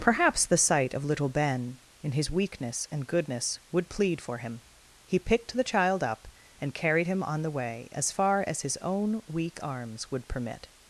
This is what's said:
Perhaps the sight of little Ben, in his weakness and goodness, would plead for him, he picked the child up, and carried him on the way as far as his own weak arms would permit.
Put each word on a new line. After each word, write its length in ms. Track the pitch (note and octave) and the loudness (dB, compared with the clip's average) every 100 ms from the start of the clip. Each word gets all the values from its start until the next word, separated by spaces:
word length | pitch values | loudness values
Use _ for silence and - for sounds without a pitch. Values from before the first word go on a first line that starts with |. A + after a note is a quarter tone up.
Perhaps 460 | - A#3 E4+ - - | 4 6 4 4 4
the 100 | E3+ | 4
sight 380 | - D#3 C3 | 6 4 4
of 100 | - | -2
little 240 | C#3+ D3 C#3+ | -2 0 0
Ben, 500 | D3 D3 B2+ B2 B2+ - - | 2 0 0 -4 -10 -20 -8
in 120 | D3+ | -2
his 160 | C3+ D3 | 0 0
weakness 580 | E3 G3+ - B2 - - | 0 0 -2 -6 -6 -6
and 160 | D3+ C3 | -6 0
goodness, 540 | E3+ D3+ B2 - - - | 0 0 -4 -4 -6 -2
would 200 | F3 F3 | -2 -2
plead 320 | - G3+ D#3+ | 0 0 0
for 180 | - A#2+ | -6 -8
him, 240 | A#2+ A#2 - - - - - | -8 -10 -14 -20 -20 -20 -2
he 100 | F3+ | -2
picked 400 | - A#3 - A#3+ | 2 2 2 -2
the 60 | |
child 400 | B3+ B3 F#3 F#3+ | 0 2 4 2
up, 240 | C3 A2+ - - - - | 0 -4 -10 -20 -20 -6
and 100 | C#3+ | -6
carried 360 | - E3 D#3+ E3+ | 0 2 2 2
him 160 | F#3+ | 0
on 180 | - D#3 | 0 -2
the 80 | D#3+ | -2
way 400 | D3 A#2+ A2+ B2 | -2 -4 -6 -8
as 200 | - - | -4 -4
far 320 | - G3 G3 - | 2 2 4 0
as 160 | D#3 | -2
his 160 | C#3 - | -4 -4
own 400 | - G3 G#3 A3 - | -2 0 0 -2 -4
weak 300 | D#3+ E3 - | -2 -2 -4
arms 500 | D3 B2+ A#2 A2 - | -6 -6 -6 -10 -6
would 160 | C3 - | -6 -4
permit. 400 | C3 A#2 A2+ - - | -4 -4 -8 -14 -20